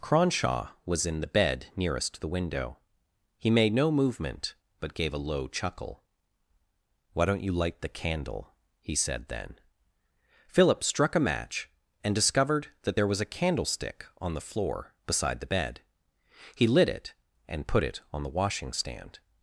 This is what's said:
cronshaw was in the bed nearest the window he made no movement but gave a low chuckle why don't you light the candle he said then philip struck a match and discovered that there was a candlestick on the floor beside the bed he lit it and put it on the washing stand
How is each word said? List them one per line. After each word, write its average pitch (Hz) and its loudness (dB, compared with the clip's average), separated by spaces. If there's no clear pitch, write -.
cronshaw 156 2
was 87 0
in 80 0
the 73 -2
bed 73 2
nearest 82 -2
the - -4
window 78 -4
he 113 2
made 110 6
no 143 4
movement 127 -2
but 78 -6
gave 78 0
a 71 -4
low 71 -2
chuckle - -8
why 82 4
don't 98 0
you 98 -2
light 85 0
the - -8
candle 71 -6
he - -6
said 60 -2
then 53 -10
philip 180 4
struck - 0
a 160 4
match 60 -4
and 104 2
discovered 135 2
that 98 -2
there 104 4
was 98 0
a - -6
candlestick - -2
on 85 -4
the 73 -6
floor 80 -4
beside 62 -2
the - -6
bed 71 -2
he 120 4
lit 143 6
it - -10
and 76 -6
put 104 4
it 58 -6
on 73 -6
the 69 -8
washing 92 -2
stand - -10